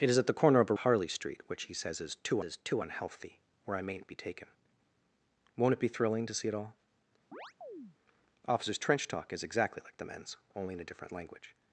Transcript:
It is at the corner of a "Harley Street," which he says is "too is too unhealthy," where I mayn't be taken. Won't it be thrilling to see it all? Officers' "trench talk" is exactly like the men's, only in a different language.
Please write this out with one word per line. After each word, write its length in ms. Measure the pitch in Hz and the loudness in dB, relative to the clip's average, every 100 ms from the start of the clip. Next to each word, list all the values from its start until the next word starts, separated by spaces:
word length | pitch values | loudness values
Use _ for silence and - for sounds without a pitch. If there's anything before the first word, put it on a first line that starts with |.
It 80 | 131 | 6
is 80 | 123 | 6
at 80 | |
the 80 | 123 | 4
corner 260 | 113 156 127 | 6 8 8
of 120 | 104 | 8
a 20 | 104 | 4
"Harley 300 | 123 113 85 | 4 4 2
Street," 320 | - - - - | -4 -6 -10 -10
which 200 | 90 - | -8 -8
he 80 | 87 | -6
says 260 | 90 82 | -6 -6
is 140 | 80 - | -8 -8
"too 260 | - 113 | 0 0
is 140 | 85 - | 0 -8
too 240 | - 120 | -2 -2
unhealthy," 580 | 85 - - - - _ _ _ - | -2 -6 -8 -8 -16 _ _ _ -4
where 100 | 95 | -2
I 60 | |
mayn't 240 | 95 92 - | -2 -6 -10
be 80 | |
taken. 340 | - - - - _ _ _ _ _ _ _ _ _ _ - | -10 -10 -10 -16 _ _ _ _ _ _ _ _ _ _ 2
Won't 160 | 123 | 2
it 40 | 127 | 4
be 100 | 120 | 0
thrilling 360 | - 113 110 | 2 2 2
to 80 | 113 | -2
see 160 | 107 113 | -2 -2
it 60 | |
all? 200 | 104 107 - _ _ _ _ _ - 932 _ 605 370 220 151 _ _ _ _ - | -4 -6 -16 _ _ _ _ _ -18 -18 _ -14 -12 -14 _ _ _ _ _ -2
Officers' 300 | 120 - 98 | -2 0 -4
"trench 300 | - 147 - | 2 2 0
talk" 260 | 85 - | -6 -6
is 100 | 90 | -8
exactly 380 | 85 113 104 - | -2 0 0 -2
like 140 | - - | -16 -12
the 80 | |
men's, 340 | 80 - - - _ 104 | -12 -10 -14 -16 _ -8
only 180 | 95 | -8
in 60 | 90 | -8
a 40 | |
different 280 | 85 - - | -10 -12 -10
language. 420 | 90 82 - - _ _ | -10 -10 -16 -20 _ _